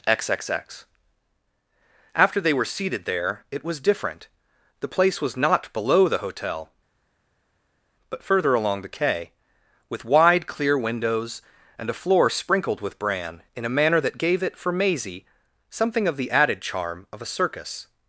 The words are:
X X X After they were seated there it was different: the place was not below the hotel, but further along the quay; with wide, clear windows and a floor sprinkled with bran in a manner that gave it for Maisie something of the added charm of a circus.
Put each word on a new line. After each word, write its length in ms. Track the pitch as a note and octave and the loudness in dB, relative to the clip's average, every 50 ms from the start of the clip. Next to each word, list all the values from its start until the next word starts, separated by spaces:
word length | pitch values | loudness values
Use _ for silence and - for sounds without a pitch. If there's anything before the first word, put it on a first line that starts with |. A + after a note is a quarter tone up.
| _ | _
X 240 | - A2+ - - - | 0 0 0 0 -4
X 180 | G2+ - - - | -4 -4 -4 -6
X 360 | F#2+ E2 - - - - - _ _ _ _ _ _ _ _ _ _ _ _ _ _ _ _ _ _ _ _ _ _ _ _ _ _ | -6 -6 -6 -12 -20 -20 -20 _ _ _ _ _ _ _ _ _ _ _ _ _ _ _ _ _ _ _ _ _ _ _ _ _ _
After 260 | - F3 G3+ - G3+ | 4 4 4 4 0
they 120 | E3 E3 D3 | 0 2 2
were 120 | B2+ A#2 | 2 0
seated 400 | - - - G3 F#3 C3 G#2 F#2 | -2 -4 -6 -4 -4 -4 -4 -4
there 400 | G#2 F#2 F2 F2 F#2 G#2 - _ _ | -4 -2 0 -2 -2 -2 -4 _ _
it 120 | - C#3 - | -10 -8 -6
was 160 | E3 E3 C#3+ | -6 -8 0
different: 500 | C3 G3 - - - F2 D#2 - - _ _ _ _ _ _ _ _ _ _ _ | 2 2 2 2 -2 -8 -8 -8 -20 _ _ _ _ _ _ _ _ _ _ _
the 80 | - | -10
place 340 | C3 - - F#3 F#3+ - - | -4 0 2 2 2 2 0
was 160 | D3+ B2+ G#2+ | -4 -4 -2
not 340 | B2 C3+ D#3 - - - - - | 0 2 2 2 0 0 -6 -6
below 340 | A2 G#2 A#2+ D3+ F#3+ F#3+ | -4 2 4 4 4 6
the 100 | E3 G#2+ | 4 2
hotel, 540 | F2+ G#2 F#2+ - - - F#2+ E2 D#2+ D#2+ _ _ _ _ _ _ _ _ _ _ _ _ _ _ _ _ _ _ _ _ _ _ _ _ _ _ _ _ _ | -2 -2 -6 -8 -6 -6 -6 -6 -6 -10 _ _ _ _ _ _ _ _ _ _ _ _ _ _ _ _ _ _ _ _ _ _ _ _ _ _ _ _ _
but 120 | - - | -12 -12
further 320 | - - F#3+ F#3+ D#3+ C#3+ B2+ | -2 0 0 2 4 2 2
along 280 | A#2 G#2+ G#2 G2 G2 | 4 2 0 0 -2
the 80 | F#2 - | -6 -12
quay; 420 | - - D3 C#3 G2 E2+ E2+ - _ _ _ _ _ _ _ _ _ _ _ | -6 -2 -2 0 0 -2 -6 -10 _ _ _ _ _ _ _ _ _ _ _
with 160 | _ A#2 A2 - | _ -10 -10 -2
wide, 420 | A2+ C3 D#3 E3 F3 F3 F3+ D#3+ | 4 6 6 8 6 6 4 -2
clear 320 | - - - D3 C#3+ C#3+ | -6 -6 -2 0 2 2
windows 640 | C3+ A2+ A2 A#2 A#2 A#2 A2+ A2+ A2 A2+ A#2 - - _ _ _ _ _ _ _ - | 2 2 0 -2 0 0 0 0 0 -2 -4 -10 -14 _ _ _ _ _ _ _ -8
and 100 | A#2 A2 | -6 -6
a 40 | |
floor 360 | A2+ - - F3+ F#3+ F3+ C#3 A#2 | -6 -6 0 2 4 6 6 4
sprinkled 520 | - - - - F3 B2 - B2+ G#2+ - | 2 -2 0 0 0 0 2 -2 -4 -2
with 180 | G#2 G2 - _ | -4 -8 -6 _
bran 460 | G#2 G#2 G2 F#2 E2+ E2 E2+ E2+ - _ _ | -2 -2 -2 -2 -4 -8 -10 -12 -20 _ _
in 100 | A#2+ A#2 | -8 -6
a 120 | A#2 B2 | -2 0
manner 240 | C#3+ D3+ D#3+ E3+ E3 | 2 2 4 2 2
that 180 | C#3+ B2+ - B2 | 0 0 -2 -2
gave 240 | D#3+ E3+ F3+ F3+ | 0 0 0 0
it 140 | F#3 F3 - | -2 -6 -6
for 160 | - - F3+ | -6 -6 -4
Maisie 520 | F3 F3+ G3 G3 F3 C3 - G2+ F2 F#2+ _ _ _ _ _ _ _ _ _ _ | -2 0 0 0 0 -2 -6 -8 -10 -12 _ _ _ _ _ _ _ _ _ _
something 380 | - - A3+ A#3 A3 A#3 G#3+ F3+ | -2 -2 -2 0 0 0 0 0
of 80 | D3 | 0
the 160 | C3+ B2+ A#2+ | -2 -4 0
added 280 | A#2+ C#3 D3+ C3 G#2 F#2+ | 4 4 4 4 2 -4
charm 460 | - - - F#2+ F2 E2+ E2+ F2+ G2 _ | -6 -6 -4 -4 -4 -4 -8 -10 -12 _
of 100 | - G#2+ | -14 -12
a 40 | - | -10
circus. 600 | - - - F#3 E3 - - D#2 - - - - _ _ _ _ | -10 -2 -2 -2 -2 -2 -10 -12 -12 -14 -14 -16 _ _ _ _